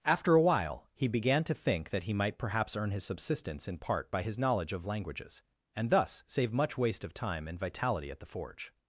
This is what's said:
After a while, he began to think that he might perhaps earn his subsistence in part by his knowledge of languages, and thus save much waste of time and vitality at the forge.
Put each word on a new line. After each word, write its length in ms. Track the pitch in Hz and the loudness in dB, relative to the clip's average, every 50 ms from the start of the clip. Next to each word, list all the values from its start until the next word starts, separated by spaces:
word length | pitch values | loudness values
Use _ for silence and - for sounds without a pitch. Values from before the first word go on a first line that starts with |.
| _ | _
After 300 | 151 165 - - 180 165 | 2 2 2 6 6 8
a 80 | 160 | 8
while, 480 | 160 180 160 110 85 76 64 60 - _ _ | 8 6 4 4 2 -2 -4 -8 -12 _ _
he 140 | - 139 | -2 -2
began 360 | 120 107 117 107 127 135 156 165 | 0 0 2 2 4 4 4 2
to 100 | - 156 | 0 -4
think 380 | - - 147 110 82 78 - | -2 0 0 0 0 -2 -2
that 140 | - 95 85 | -4 -4 -2
he 100 | 104 107 | 0 0
might 240 | 101 101 107 - | 2 0 0 -2
perhaps 380 | - - 107 104 113 107 - - | -4 -6 -2 0 -2 -2 -2 -2
earn 160 | 107 107 104 | -2 -2 -2
his 120 | 101 98 - | -2 -2 -2
subsistence 640 | - 95 - - - - - - 82 76 73 - | -2 -2 -2 0 0 -2 -2 -2 -6 -6 -6 -6
in 100 | - 90 | -6 -8
part 320 | 80 - - 107 80 - _ | -8 -2 -2 -2 -2 -2 _
by 120 | - 92 | -4 -2
his 160 | 92 113 104 | -2 -2 -2
knowledge 340 | 113 131 131 120 98 85 80 | 0 2 2 2 2 0 -2
of 140 | 104 90 85 | -4 -6 -4
languages, 560 | 101 104 107 95 80 69 - - - - - _ _ _ _ _ _ _ | -4 -4 -4 -4 -6 -8 -10 -10 -10 -12 -14 _ _ _ _ _ _ _
and 140 | 110 113 113 | -4 0 4
thus 340 | - 190 113 - - - _ | 4 4 4 2 -2 -4 _
save 280 | - - 143 127 113 110 | -4 0 0 0 0 2
much 240 | 127 151 151 - | 0 0 0 0
waste 260 | 131 123 117 107 - - | 0 0 0 0 -2 -6
of 80 | 85 | -8
time 360 | - - 123 104 85 80 78 | -8 -6 -4 -4 -4 -4 -6
and 120 | 78 87 87 | -6 -6 -4
vitality 500 | 95 90 - - 127 127 110 82 71 69 | -4 -4 -2 -2 0 0 0 0 -2 -6
at 100 | 69 - | -10 -12
the 60 | - | -14
forge. 460 | - - 95 78 - - - - - _ _ _ | -10 -8 -8 -8 -8 -10 -14 -16 -16 _ _ _